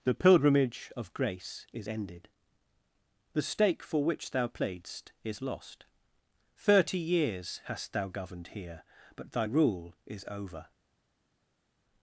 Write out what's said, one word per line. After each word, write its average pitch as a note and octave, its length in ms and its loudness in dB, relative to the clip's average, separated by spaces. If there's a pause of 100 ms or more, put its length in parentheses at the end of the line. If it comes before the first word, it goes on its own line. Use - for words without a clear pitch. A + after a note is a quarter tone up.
The B2 120 2
Pilgrimage C#3+ 800 4
of A2+ 160 -10
Grace - 600 -6
is G#2+ 140 -8
ended. G2+ 440 -8 (1040)
The D3+ 80 2
stake - 420 0
for D3+ 180 0
which - 300 -2
thou B2+ 160 0
playedst - 640 -6 (140)
is A2 160 -6
lost. - 420 -8 (720)
Thirty F#3+ 420 4
years D#3 680 0
hast - 260 -8
thou G2 160 -2
governed F#2 400 -8
here, F2 360 -10 (320)
but - 160 -12
thy A2+ 140 0
rule G#2+ 520 2 (100)
is G#2 220 -12
over. F#2+ 380 -8 (1400)